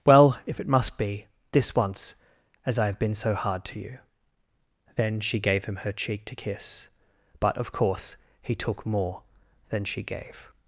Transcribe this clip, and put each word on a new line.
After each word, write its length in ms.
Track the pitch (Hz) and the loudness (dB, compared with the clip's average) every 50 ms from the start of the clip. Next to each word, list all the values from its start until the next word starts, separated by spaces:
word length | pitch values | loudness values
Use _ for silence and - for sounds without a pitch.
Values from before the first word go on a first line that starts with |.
| _ | _
Well, 340 | 147 135 139 143 143 123 - - | 10 10 10 10 8 6 0 -6
if 140 | - - - | -8 -8 -6
it 80 | - | -2
must 300 | - 135 127 120 - - | 2 2 2 2 0 -2
be, 300 | - 113 101 101 101 - _ _ _ _ _ | -4 -4 -4 -4 -8 -12 _ _ _ _ _
this 240 | - 143 123 - - | 2 2 2 4 0
once, 400 | 123 104 98 98 - - - - _ _ _ _ _ _ _ _ _ _ | 0 0 0 -4 -6 -8 -8 -10 _ _ _ _ _ _ _ _ _ _
as 140 | 131 113 117 | -4 0 0
I 80 | 107 | 0
have 120 | 104 98 - | 0 0 -2
been 140 | 117 107 107 | -2 -2 -2
so 220 | - - 113 104 | -2 -2 -2 -2
hard 280 | 98 - 104 92 92 - | 0 -2 -4 -4 -4 -8
to 140 | - - 107 | -10 -12 -10
you." 200 | 98 - 131 - _ _ _ _ _ _ _ _ _ _ _ _ _ _ _ _ _ _ _ | -12 -12 -16 -18 _ _ _ _ _ _ _ _ _ _ _ _ _ _ _ _ _ _ _
Then 240 | - 113 110 110 110 | -2 -2 0 -2 -4
she 200 | 110 - - 107 | -4 -2 -4 0
gave 260 | 98 104 95 98 - | 2 2 2 2 0
him 120 | - 98 | -4 -10
her 140 | 95 - 104 | -6 -6 -8
cheek 340 | 101 - - - 107 107 - | -6 -6 -6 -6 -6 -8 -8
to 100 | - 123 | -14 -14
kiss, 560 | - - 107 98 - - - - - - - _ _ _ _ _ _ _ _ _ - | -10 -8 -8 -8 -6 -6 -6 -6 -6 -8 -14 _ _ _ _ _ _ _ _ _ 0
but 180 | 104 101 - | 0 0 0
of 140 | - - - | -2 -6 -6
course 460 | - - 117 98 95 - - - - - _ _ _ _ | -2 0 0 0 0 -2 -6 -8 -8 -12 _ _ _ _
he 140 | - - 120 | -6 -6 -4
took 300 | - - 120 101 - - | -2 -2 -4 -4 -4 -4
more 380 | 113 107 101 92 90 92 - _ _ _ _ _ _ _ _ _ _ | -2 -2 -2 -2 -2 -6 -10 _ _ _ _ _ _ _ _ _ _
than 160 | - 104 101 | -6 -4 -4
she 180 | - - - 104 | -4 -6 -8 -8
gave. 480 | - - - - - - - - - _ _ _ | -8 -10 -10 -10 -14 -18 -20 -20 -20 _ _ _